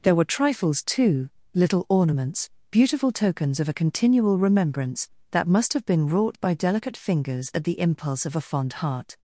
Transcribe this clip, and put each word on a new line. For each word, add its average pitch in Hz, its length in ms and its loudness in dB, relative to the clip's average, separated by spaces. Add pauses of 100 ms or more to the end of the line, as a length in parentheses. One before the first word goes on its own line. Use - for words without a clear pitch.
There 180 120 4
were 165 100 4
trifles 233 560 0
too, 143 480 0 (240)
little 180 360 2
ornaments, 156 600 0 (220)
beautiful 262 400 2
tokens 160 500 -2
of 151 80 -2
a 151 60 -4
continual 214 640 2
remembrance, 151 720 0 (240)
that 170 160 0
must 202 260 2
have 269 120 -4
been 160 220 2
wrought 202 320 -2
by 180 140 0
delicate 196 420 -2
fingers 135 560 -4
at 151 120 -4
the 175 160 -4
impulse 151 440 -2
of 151 120 -6
a 156 60 -2
fond 135 320 -4
heart. 131 440 -6 (200)